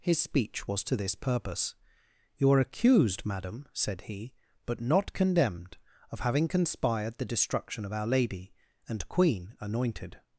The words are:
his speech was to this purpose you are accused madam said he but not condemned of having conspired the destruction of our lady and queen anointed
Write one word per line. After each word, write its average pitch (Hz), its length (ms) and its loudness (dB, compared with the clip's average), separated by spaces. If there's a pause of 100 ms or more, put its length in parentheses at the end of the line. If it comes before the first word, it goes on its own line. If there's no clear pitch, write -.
his 170 180 0
speech - 480 -2
was 101 180 -4
to 127 120 0
this 98 180 -4
purpose - 600 -4 (640)
you 135 140 4
are 135 80 6
accused 139 680 4
madam 98 480 -6
said - 300 -4
he 107 300 -10 (320)
but 120 140 -4
not 143 320 2
condemned 131 640 2 (340)
of - 120 -8
having 139 260 2
conspired 117 720 0
the 107 120 -6
destruction - 540 -2
of 98 80 -6
our 107 160 -4
lady 110 460 -2 (340)
and 110 220 -4
queen 113 500 0
anointed 107 600 -4 (160)